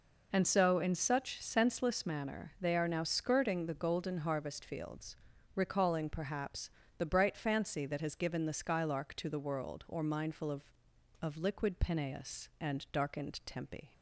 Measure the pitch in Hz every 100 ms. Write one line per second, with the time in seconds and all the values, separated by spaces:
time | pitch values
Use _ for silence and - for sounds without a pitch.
0 | _ - _ 196 180 202 185 180 180 175
1 | - 254 - - - 226 240 - 247 -
2 | 180 151 139 143 - - 175 170 170 160
3 | 165 - - 262 233 180 165 151 170 175
4 | 180 180 156 156 147 - - - 85 -
5 | - - - - - - 185 202 180 160
6 | 156 - 143 147 143 - - - - _
7 | 160 180 196 - 220 214 202 160 139 143
8 | 156 - 170 170 156 151 - 165 160 139
9 | 147 - 160 147 143 135 78 - - 165
10 | 156 151 156 160 151 143 - _ _ _
11 | _ - 156 151 185 - 208 180 - 165
12 | 139 135 127 - - _ 156 139 - 151
13 | 143 - 143 - - 131 135 - - _